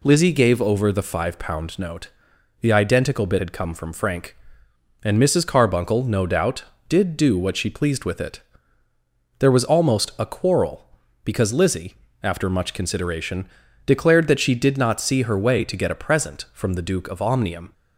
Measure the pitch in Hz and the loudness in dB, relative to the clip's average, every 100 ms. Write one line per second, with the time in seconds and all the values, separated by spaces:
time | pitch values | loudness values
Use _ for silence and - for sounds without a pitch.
0 | 139 147 175 139 120 123 107 101 104 98 | 4 4 4 4 4 4 2 2 0 0
1 | - 82 85 - - 80 82 - 87 85 | -4 -4 -4 -6 -8 -8 -8 -8 -10 -10
2 | - _ _ _ _ _ 117 104 101 127 | -18 _ _ _ _ _ 2 2 4 2
3 | 127 131 95 95 87 - 87 82 82 - | 2 -2 -2 -2 -2 -6 -8 -8 -10 -4
4 | 104 87 - - - - _ _ _ _ | -4 -4 -10 -20 -20 -20 _ _ _ _
5 | 107 104 143 175 - 139 110 90 87 113 | 0 4 4 2 2 2 4 0 0 -2
6 | 127 98 92 87 98 - - _ _ 165 | 0 -2 0 0 -2 -4 -16 _ _ 0
7 | 196 156 151 92 95 - 107 - 147 135 | 0 2 2 2 0 -2 -6 -2 -2 -2
8 | - 82 80 - _ _ _ _ _ _ | -4 -6 -8 -10 _ _ _ _ _ _
9 | _ _ _ _ 135 127 123 160 165 107 | _ _ _ _ 4 4 4 2 4 2
10 | - - 113 - 185 165 82 - _ _ | -2 -6 -8 -2 0 2 0 -4 _ _
11 | _ _ - - 110 127 185 - 87 _ | _ _ -6 0 0 2 2 0 -10 _
12 | _ _ 104 90 95 92 90 - 92 92 | _ _ -6 -2 -2 -2 -4 -6 -6 -4
13 | 87 82 - 92 95 _ _ _ - 135 | -4 -6 -6 -8 -10 _ _ _ 0 2
14 | 165 165 151 143 - 120 135 139 120 107 | 6 4 4 0 2 2 0 2 -2 -2
15 | - 131 113 98 110 120 - 92 90 - | -2 -2 0 0 2 0 -2 -4 -4 -4
16 | - 156 78 73 - - 98 90 87 92 | -2 -2 -2 -12 -18 -6 -4 -4 -4 -6
17 | - 92 104 131 98 85 87 _ _ | -6 -6 -2 0 -2 -6 -16 _ _